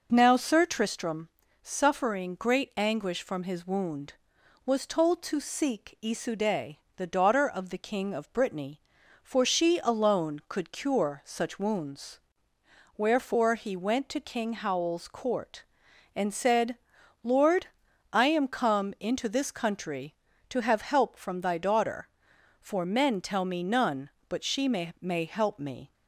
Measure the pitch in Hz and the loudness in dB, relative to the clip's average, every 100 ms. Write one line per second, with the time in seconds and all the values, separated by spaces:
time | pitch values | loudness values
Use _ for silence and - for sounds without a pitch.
0 | _ 240 247 254 - 320 339 - 208 - | _ 6 8 6 4 4 4 0 -2 -2
1 | 175 156 165 _ _ _ - - 285 285 | -6 -6 -10 _ _ _ -12 2 2 2
2 | 247 196 180 180 233 262 269 - 214 220 | -4 -2 -6 -4 0 0 0 -2 0 0
3 | 196 175 - 185 180 175 175 190 185 143 | -2 -6 -6 -6 -4 -6 -4 -2 -2 -6
4 | 143 - _ _ _ _ - 262 - - | -10 -16 _ _ _ _ -2 -2 0 2
5 | 330 349 - 294 - - 302 214 - _ | 4 2 -2 -6 -6 -2 -2 -2 -10 _
6 | 220 226 - 214 214 170 120 151 _ - | -6 -4 -4 0 0 0 -4 -14 _ -10
7 | 180 185 190 262 285 - 185 180 - 208 | -4 4 4 4 2 -2 -8 -12 -6 -4
8 | 196 151 - - 254 151 139 151 _ _ | -4 -6 -6 -2 -2 -2 -10 -12 _ _
9 | _ - _ 262 254 - 330 349 - 226 | _ -20 _ 2 2 4 4 4 0 2
10 | 214 196 156 147 _ - 165 - 277 262 | 4 4 0 -6 _ -6 -6 -6 0 2
11 | 151 143 - - 165 - 202 208 143 139 | 0 -2 -14 -6 -6 -2 -2 -2 -4 -10
12 | - - _ _ _ _ _ - _ - | -16 -20 _ _ _ _ _ -20 _ -2
13 | 214 247 - 240 226 226 214 185 190 240 | 2 2 2 2 2 2 -4 -4 0 0
14 | 277 302 - 247 226 220 208 180 170 170 | -2 -8 -6 -6 -6 -4 -2 0 0 -4
15 | - - 262 202 - - _ _ _ - | -8 -8 -4 -4 -6 -18 _ _ _ -20
16 | _ - 202 - 254 233 233 247 _ _ | _ -4 -4 0 2 2 2 -6 _ _
17 | _ _ 226 262 294 359 - _ _ _ | _ _ 0 4 4 4 -2 _ _ _
18 | _ 208 262 320 269 - 240 208 196 - | _ 2 4 2 0 0 2 2 -2 -6
19 | 208 254 220 233 277 - 226 196 - 139 | -4 -4 -2 -2 -4 -4 -4 -4 -6 -8
20 | 143 _ _ _ _ 254 240 214 - 277 | -10 _ _ _ _ -4 0 0 2 2
21 | 233 - - 180 180 170 185 220 170 - | 2 -2 -8 -4 -2 -2 2 2 0 -4
22 | - _ _ _ _ _ - 196 175 226 | -14 _ _ _ _ _ -6 -4 0 2
23 | 285 202 - 202 185 180 180 247 214 135 | 2 0 -2 -2 -2 -2 0 2 2 -2
24 | 143 _ _ - - - 269 208 170 - | -10 _ _ -6 -4 -2 0 0 -4 -8
25 | 175 170 160 - 208 202 143 127 135 _ | -4 -2 -2 -2 -2 -2 -10 -8 -14 _